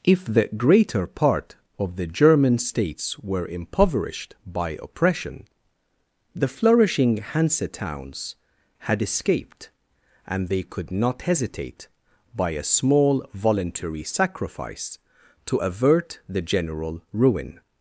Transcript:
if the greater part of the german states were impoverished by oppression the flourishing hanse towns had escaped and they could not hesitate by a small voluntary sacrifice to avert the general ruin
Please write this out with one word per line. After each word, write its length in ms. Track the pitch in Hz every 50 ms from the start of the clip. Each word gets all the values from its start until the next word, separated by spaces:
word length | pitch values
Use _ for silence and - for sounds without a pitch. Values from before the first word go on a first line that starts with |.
| -
if 220 | 175 190 185 -
the 220 | - 107 110 104 - -
greater 480 | 107 120 131 180 226 208 - - 104 90
part 500 | - _ - 151 143 101 76 - _ - _ _ _ _
of 180 | - 101 90 90
the 120 | 92 90
german 500 | 82 85 - 147 156 160 147 139 131 123
states 640 | 127 - - - 127 104 80 73 - - - - -
were 280 | - 98 95 92 87
impoverished 880 | - 85 87 87 _ - - 202 185 151 104 80 71 - - - _ - _ _
by 320 | 92 87 90 87 82 78 -
oppression 640 | - - _ - 170 82 - - - 69 65 65 - _ _ _ _ _ _ _ _ _ _ _ _ _ _ _ _ _ _
the 120 | 117 135
flourishing 720 | 127 - - - 220 233 240 220 180 - - 131 120 113
hanse 500 | 101 104 - - 156 165 156 - - 101 82
towns 640 | - - 107 85 73 69 65 67 - - - - - _ _ _ _ _ _ _ _ _
had 220 | - - 110 104
escaped 680 | 107 - - - - - 175 104 - _ - _ - - _ _ _ _ _ _ _ _ _ _ _
and 240 | - 92 95 92 87
they 140 | 95 92 87
could 280 | _ - - 85 -
not 320 | 92 98 117 123 123 -
hesitate 680 | - 175 180 - 127 95 - - 71 62 - - - _ _ _ _ _ _ _ _ _ -
by 160 | - 90 85
a 120 | 80 73
small 600 | 73 - - - - 131 143 143 143 143 139 131 - -
voluntary 680 | - 98 101 110 107 101 92 87 - - 92 82 80 78
sacrifice 960 | 76 - - - 190 185 185 - - 85 - - 64 55 - - - - - _ _ _ _ _ _ _ _ _ _
to 100 | - 131
avert 640 | - 87 92 87 104 123 143 160 170 170 _ - - _ -
the 120 | 95 95
general 600 | 82 - - 95 82 80 80 78 80 80 80 82 _ _
ruin 480 | - 104 123 135 104 78 67 60 - - _ _ _ _